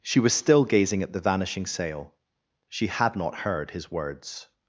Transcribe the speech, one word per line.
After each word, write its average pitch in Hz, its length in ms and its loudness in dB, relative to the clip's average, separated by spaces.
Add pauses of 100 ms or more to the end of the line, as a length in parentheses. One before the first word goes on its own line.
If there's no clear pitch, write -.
She - 180 2
was 117 140 4
still 147 320 4
gazing 98 380 2
at - 100 -8
the 98 60 -4
vanishing 95 460 -2
sail; 78 480 -6 (560)
she - 180 -2
had 117 280 0
not 87 260 -4
heard 80 320 -4
his 87 180 -10
words. 73 600 -8 (200)